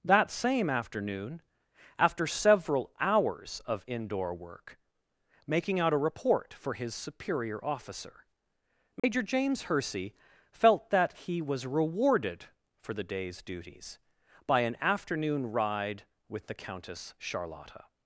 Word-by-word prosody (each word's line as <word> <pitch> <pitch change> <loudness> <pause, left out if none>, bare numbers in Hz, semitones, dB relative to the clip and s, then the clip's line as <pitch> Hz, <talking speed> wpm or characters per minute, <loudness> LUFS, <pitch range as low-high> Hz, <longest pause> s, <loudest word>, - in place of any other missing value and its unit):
That 200 +3 +7
same 245 -4 +1
afternoon 110 +2 -4 0.6
after 170 0 +4
several 160 - +4
hours - - +1
of - - -3
indoor 105 -7 -4
work, 85 0 -15 0.7
making 170 +5 +1
out 165 -2 +3
a 150 +1 +3
report 160 - +1
for - - -6
his 120 -3 -6
superior 110 -2 -5
officer, 145 -5 -7 0.7
Major 250 0 +1
James 265 +4 0
Hersey 120 - -2 0.4
felt 225 0 +6
that 185 -3 +4
he 175 -1 -4
was 140 -4 -3
rewarded 160 - +2 0.3
for - - -8
the - - -5
day's 95 -1 -6
duties 90 -1 -12 0.5
by 125 - +5
an 120 0 0
afternoon 155 -7 0
ride 105 -3 -2 0.3
with - - -8
the - - -8
Countess - - -10
Charlotta. 85 -2 -8
145 Hz, 125 wpm, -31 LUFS, -, 0.7 s, That